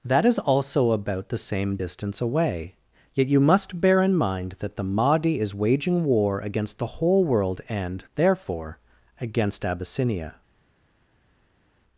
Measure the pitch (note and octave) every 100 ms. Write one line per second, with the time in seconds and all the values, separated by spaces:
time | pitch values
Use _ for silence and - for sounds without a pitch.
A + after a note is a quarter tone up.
0 | B2 C3 A3 A3+ - C3+ C3 D3 A#2+ A2
1 | G2+ F#2+ - A2+ - G2 G2 G2 F2+ -
2 | G2+ - A#2+ C#3+ E3 E2+ E2 _ _ _
3 | _ - C3+ C#3+ C#3 G3 - F3 F#3 F#3+
4 | F#3+ F3+ G#2 F#2+ F#2 - G#2 - F#2+ G2
5 | B2+ D#3+ E3 C#3+ G#2+ G2+ G#2 C#3 F3+ F3
6 | D#3 A2+ G2+ G2 G#2 G#2+ G#2 - A#2+ -
7 | E3 G3 E3+ A2+ F#2+ F2+ - G#2 F2+ F#2
8 | - - F3+ F#3 - E2 D#2 - _ _
9 | _ _ A#2+ A#2 G#2 - F#2+ F2+ F2+ -
10 | B2 G2 D#2 - _ _ _ _ _ _
11 | _ _ _ _ _ _ _ _ _